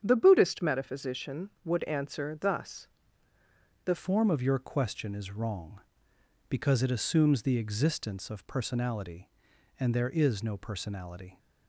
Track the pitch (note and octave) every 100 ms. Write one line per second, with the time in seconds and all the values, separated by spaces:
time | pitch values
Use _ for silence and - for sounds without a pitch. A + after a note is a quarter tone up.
0 | G3 A#3+ F#4 F4 F#3 - E3 C3 - C#3
1 | C3+ B2+ - C#3+ G3+ _ E3 E3+ - D3
2 | C#3 - D3 D#3 G3 C#3+ A2+ - - _
3 | _ _ _ _ _ _ _ _ - F3
4 | - G3+ A3 D3 B2 C3+ - D3 A#2+ -
5 | G#2+ G2+ G2 G2+ A2+ G2 E2 G2+ _ _
6 | _ _ _ _ _ B2+ - B2+ B2+ A#2+
7 | - E3 D3+ C3+ C3+ B2 G#2+ G#2 D#3 -
8 | A2 G2 - G#2+ - C3 - A#2+ B2 A2+
9 | F2+ E2+ - _ _ _ _ _ B2+ A#2+
10 | B2 D#3+ D3 G2+ A2+ G2+ - G2 - G2+
11 | F2+ F2 F2 - _ _